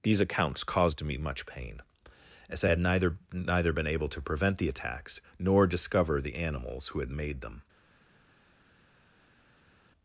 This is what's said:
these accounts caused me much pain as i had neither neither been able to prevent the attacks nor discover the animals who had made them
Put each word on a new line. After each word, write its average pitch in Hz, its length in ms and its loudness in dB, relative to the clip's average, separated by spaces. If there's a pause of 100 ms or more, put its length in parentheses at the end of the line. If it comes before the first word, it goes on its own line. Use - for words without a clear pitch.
these 107 180 4
accounts 85 420 0
caused 87 400 2
me 73 140 -4
much 73 280 -6
pain 60 360 -12 (680)
as - 140 0
i 95 60 4
had 85 120 4
neither 90 380 2 (160)
neither 87 400 2
been 78 140 -2
able 76 220 -2
to - 120 -6
prevent 92 380 0
the 85 100 0
attacks - 520 -6 (180)
nor 98 280 6
discover 85 540 2
the 65 160 -6
animals 69 520 -6
who 78 120 -4
had 65 100 -6
made 73 300 -6
them 57 220 -14 (2500)